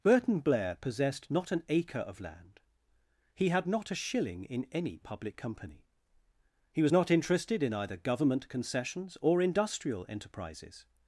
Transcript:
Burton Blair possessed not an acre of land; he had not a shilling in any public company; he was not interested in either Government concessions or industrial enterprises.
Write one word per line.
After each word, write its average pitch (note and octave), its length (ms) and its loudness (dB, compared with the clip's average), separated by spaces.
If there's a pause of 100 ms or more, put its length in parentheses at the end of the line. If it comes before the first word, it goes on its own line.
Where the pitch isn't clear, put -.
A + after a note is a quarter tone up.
Burton A#3+ 360 6
Blair G#2+ 420 2
possessed C3+ 480 -2
not F3 220 -2
an E3+ 180 -2
acre E3 300 0
of G2+ 200 -8
land; F2 400 -14 (760)
he F#3+ 140 2
had F3 180 0
not G#3+ 240 -2
a - 40 -4
shilling G2 500 -4
in B2+ 260 -4
any D3+ 260 -4
public G#2+ 400 -10
company; G#2 480 -10 (880)
he D#3 80 2
was D3 120 6
not F3 200 6
interested F3 520 2
in B2 100 0
either G2+ 240 -4
Government C3 500 0
concessions C3+ 760 -6
or E3+ 200 4
industrial F3 680 0
enterprises. F2+ 800 -12 (220)